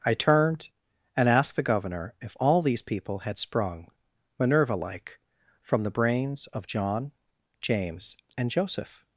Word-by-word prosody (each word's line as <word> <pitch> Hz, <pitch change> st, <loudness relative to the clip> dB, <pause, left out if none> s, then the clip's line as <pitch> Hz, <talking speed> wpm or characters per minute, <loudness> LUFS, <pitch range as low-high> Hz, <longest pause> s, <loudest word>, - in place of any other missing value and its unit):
I 115 Hz, -, +3 dB
turned, 155 Hz, +5 st, +4 dB, 0.5 s
and 125 Hz, -2 st, +4 dB
asked 130 Hz, +4 st, +5 dB
the 150 Hz, -, 0 dB
Governor 100 Hz, -4 st, -2 dB
if 115 Hz, -, -12 dB
all 150 Hz, +7 st, +5 dB
these 125 Hz, -7 st, +1 dB
people 100 Hz, -2 st, -6 dB
had 100 Hz, -1 st, -7 dB
sprung, 90 Hz, -7 st, -1 dB, 0.5 s
Minerva 130 Hz, -2 st, +4 dB
like, 90 Hz, +1 st, -9 dB, 0.4 s
from 105 Hz, -, 0 dB
the 105 Hz, -, -2 dB
brains 125 Hz, +6 st, 0 dB
of 100 Hz, -5 st, -9 dB
John, 110 Hz, +8 st, -3 dB, 0.5 s
James, 90 Hz, -3 st, -2 dB, 0.2 s
and 125 Hz, -1 st, -2 dB
Joseph. 185 Hz, +8 st, -1 dB
115 Hz, 145 wpm, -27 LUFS, 100-135 Hz, 0.5 s, asked